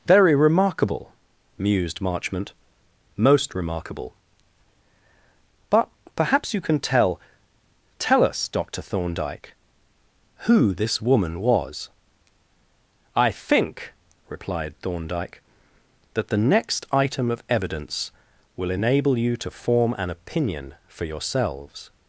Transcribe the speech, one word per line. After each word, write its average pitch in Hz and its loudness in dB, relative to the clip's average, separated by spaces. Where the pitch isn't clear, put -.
"Very 185 8
remarkable," 156 2
mused 95 0
Marchmont; 92 -4
"most 135 2
remarkable. 82 -6
But, 220 4
perhaps, 165 0
you 202 -2
can 156 0
tell 107 2
tell 254 2
us, - -2
Doctor - -6
Thorndyke, 85 -6
who 151 4
this 101 -2
woman 101 0
was?" 90 -2
"I 120 4
think," - -2
replied 87 -6
Thorndyke, 87 -6
"that - -2
the 107 0
next 147 0
item 135 0
of 117 -4
evidence 87 -4
will 90 -4
enable 123 2
you 120 0
to - -8
form 120 0
an 90 -4
opinion 82 -4
for - -10
yourselves. 78 -6